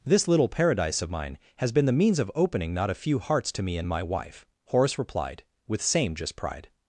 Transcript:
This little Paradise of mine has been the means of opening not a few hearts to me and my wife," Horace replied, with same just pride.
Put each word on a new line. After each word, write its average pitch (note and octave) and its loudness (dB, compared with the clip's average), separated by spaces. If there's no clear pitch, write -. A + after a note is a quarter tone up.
This F#3 2
little D#3+ 4
Paradise F#2+ 0
of E2+ -6
mine D2+ -6
has B2 -2
been C#3+ 4
the C3 4
means F3+ 4
of G#2 -2
opening G#2 0
not F#2 0
a F#2 -2
few D3 -2
hearts - -2
to - -6
me F2+ -2
and E2+ -4
my F2 -2
wife," - -8
Horace C3 2
replied, C#2+ -6
with G#2+ -2
same A2 0
just D#2+ -8
pride. - -8